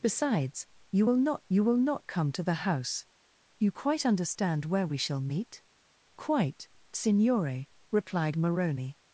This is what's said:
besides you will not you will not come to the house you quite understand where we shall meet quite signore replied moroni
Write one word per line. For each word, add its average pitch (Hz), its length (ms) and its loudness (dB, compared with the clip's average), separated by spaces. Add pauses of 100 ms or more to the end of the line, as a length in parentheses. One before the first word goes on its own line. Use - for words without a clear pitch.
besides 202 640 -2 (240)
you 196 160 4
will 247 140 4
not 277 300 0
you 196 160 4
will 240 140 4
not 269 280 0
come 151 280 -2
to 170 100 -4
the 165 220 -2
house 139 400 -2 (540)
you 208 120 2
quite 294 340 -2
understand 175 600 0
where 185 200 0
we 147 120 -2
shall 139 240 -2
meet 139 400 -6 (560)
quite 220 500 -2 (240)
signore 202 760 2 (220)
replied 165 440 0
moroni 160 640 -2 (160)